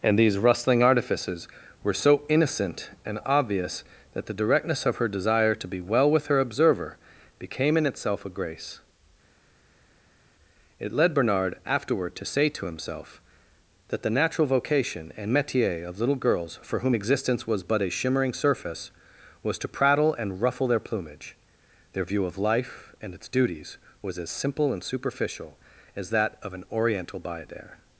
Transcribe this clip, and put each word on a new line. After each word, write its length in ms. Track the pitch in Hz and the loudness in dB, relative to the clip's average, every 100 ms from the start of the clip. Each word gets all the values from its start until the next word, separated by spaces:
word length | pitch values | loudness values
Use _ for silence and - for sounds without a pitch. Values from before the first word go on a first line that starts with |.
And 140 | 113 104 | 4 6
these 200 | 113 98 | 6 6
rustling 440 | 120 117 - 120 | 4 4 2 4
artifices 640 | 123 127 - 92 - 87 - - - - | 6 4 0 -4 -4 -8 -10 -20 -20 -4
were 100 | 104 | -2
so 300 | 95 147 143 - | 2 4 4 4
innocent 640 | 156 165 - 95 - - - | 2 2 0 -4 -4 -14 -12
and 140 | 120 104 | -10 -6
obvious 580 | - 143 117 98 90 - - - - | 0 0 2 -2 -2 -6 -14 -20 -10
that 120 | - | -8
the 80 | - | -6
directness 520 | 101 107 147 - 147 | -4 2 2 0 -2
of 120 | 123 - | -2 0
her 100 | 117 | -2
desire 480 | 98 98 113 110 | 0 2 4 2
to 120 | 107 92 | 2 -4
be 140 | 92 | -8
well 280 | 90 117 147 | 0 2 4
with 180 | 151 - | 2 2
her 120 | 139 | 0
observer 580 | 127 110 160 104 78 - - - - _ | 0 4 4 4 -2 -10 -20 -20 -20 _
became 380 | - - 143 160 | -12 -2 2 2
in 80 | |
itself 400 | 147 - 110 101 | 0 -2 -4 -2
a 40 | 98 | -4
grace; 500 | 92 87 80 - - _ _ _ _ _ _ _ _ _ _ _ _ _ _ _ _ _ _ _ _ | -6 -6 -6 -14 -16 _ _ _ _ _ _ _ _ _ _ _ _ _ _ _ _ _ _ _ _
it 140 | 107 | -4
led 240 | 117 170 143 | 2 4 4
Bernard 420 | 117 98 92 - - | 4 4 2 -4 -4
afterward 480 | 135 - 110 87 | -4 0 -2 -2
to 100 | - | -6
say 240 | - 139 151 | -4 0 0
to 160 | - 87 | 0 -8
himself 540 | 80 - 76 - - _ _ _ _ _ _ _ | -8 -10 -10 -12 -20 _ _ _ _ _ _ _
that 160 | 113 | -2
the 80 | 110 | 0
natural 340 | 117 156 - 143 | 2 2 2 2
vocation 680 | 131 - 147 - 87 78 - | 2 2 0 0 -6 -12 -8
and 180 | 104 | 0
metier 500 | 135 139 131 107 82 | 0 2 2 2 0
of 140 | 87 90 | -6 -2
little 180 | 120 139 | 0 2
girls 440 | 123 98 85 - | 2 0 -2 -10
for 180 | - 104 | -4 -2
whom 140 | 127 | 2
existence 560 | 117 98 135 - 120 - | 0 2 0 2 -2 0
was 160 | 104 | -2
but 180 | 87 110 | 0 0
a 80 | 95 | 0
shimmering 440 | - 127 135 131 | -2 0 0 0
surface, 580 | - 143 127 85 82 - _ - - - - | 0 0 0 -4 -10 -12 _ -20 -20 -20 -6
was 160 | 110 95 | -4 -4
to 100 | - | -6
prattle 440 | - 139 143 151 | 2 4 4 4
and 280 | - 104 95 | 2 -4 0
ruffle 260 | 123 - 127 | -2 0 0
their 120 | 117 | 0
plumage; 580 | - 107 80 73 - - _ _ _ _ _ | 0 -6 -6 -14 -18 -20 _ _ _ _ _
their 100 | 95 | -6
view 220 | 87 101 92 | -2 0 0
of 120 | 98 | 0
life 560 | 107 117 123 - - - | 0 0 -2 -14 -20 -14
and 140 | 101 | -12
its 160 | 87 - | -12 -4
duties 480 | 127 120 78 73 - - _ | 2 2 0 -12 -18 -20 _
was 160 | 98 90 | -8 -6
as 120 | 82 | -8
simple 440 | - 139 139 147 | -4 -4 0 0
and 100 | 98 | -2
superficial 760 | - 131 131 - 110 - 80 - - - - - | -4 -4 -6 -4 -4 -4 -14 -16 -20 -20 -14 -10
as 140 | 90 | -2
that 280 | 110 107 - | 0 0 -2
of 100 | 101 | -10
an 140 | 90 - | -10 -6
Oriental 520 | 113 117 101 85 92 | 0 0 0 -4 -8
bayadere. 540 | 85 85 78 - - - _ | -8 -8 -10 -14 -14 -20 _